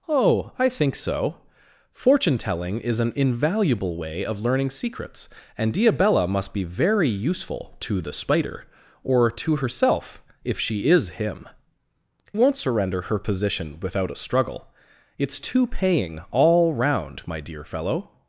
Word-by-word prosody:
"Oh, 290 -5 +3
I 255 - +4
think 150 - 0
so. - - -2 0.5
Fortune 250 - +3
telling 90 +5 -3
is 120 -1 -2
an 115 0 0
invaluable 135 - +1
way 80 +3 -5
of 110 -2 -5
learning 130 +3 +1
secrets, 235 - -6 0.3
and 110 0 0
Diabella 210 - +4
must 95 +1 -2
be 100 - -2
very 165 - +2
useful 120 - -4
to 95 -3 -2
The 75 -2 -8
Spider, - - -1 0.4
or 125 -3 +4
to 150 +7 -1
herself, 130 -3 +1 0.2
if - - -3
she 110 +5 0
is 165 - +5
him. 105 +5 -6 0.8
Won't 255 +6 +4
surrender 95 - 0
her 105 +2 -2
position 95 -7 -2
without 95 0 -2
a - - -9
struggle. - - -1 0.5
It's 140 0 0
too 255 - +2
paying 160 - 0
all 165 +5 +5
round, 140 - -1
my 80 -2 -6
dear 75 0 -11
fellow." - - -4
120 Hz, 145 wpm, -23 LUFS, -, 0.8 s, is